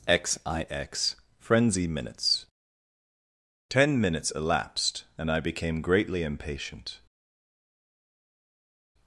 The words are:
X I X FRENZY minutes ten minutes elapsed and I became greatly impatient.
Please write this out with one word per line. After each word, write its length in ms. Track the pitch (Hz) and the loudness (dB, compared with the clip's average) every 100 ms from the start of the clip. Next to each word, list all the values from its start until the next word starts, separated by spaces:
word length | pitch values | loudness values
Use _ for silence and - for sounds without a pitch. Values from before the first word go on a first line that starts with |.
| - | 2
X 320 | 87 - - - | 2 2 -4 -4
I 180 | 80 - | -4 -4
X 440 | 71 71 - - - _ _ | -6 -6 -4 -4 -4 _ _
FRENZY 480 | - 113 117 92 87 | 2 4 4 2 0
minutes 600 | 76 57 - - - - _ _ _ _ _ _ _ _ _ _ _ _ | -2 -6 -4 0 0 -4 _ _ _ _ _ _ _ _ _ _ _ _
ten 320 | 131 143 135 | 2 4 4
minutes 300 | 98 80 - | 2 0 -2
elapsed 760 | 69 78 78 - - - - - - | -2 0 0 0 -4 -4 -4 -16 -6
and 120 | 80 | -2
I 100 | 80 | 0
became 420 | 78 - 82 80 | -2 -2 -2 -2
greatly 400 | 78 92 98 90 | 2 2 2 -2
impatient. 800 | 78 73 78 71 - 57 - - _ _ _ _ _ _ _ _ _ _ _ _ _ _ _ _ _ _ _ _ | -4 -6 -6 -8 -8 -12 -16 -16 _ _ _ _ _ _ _ _ _ _ _ _ _ _ _ _ _ _ _ _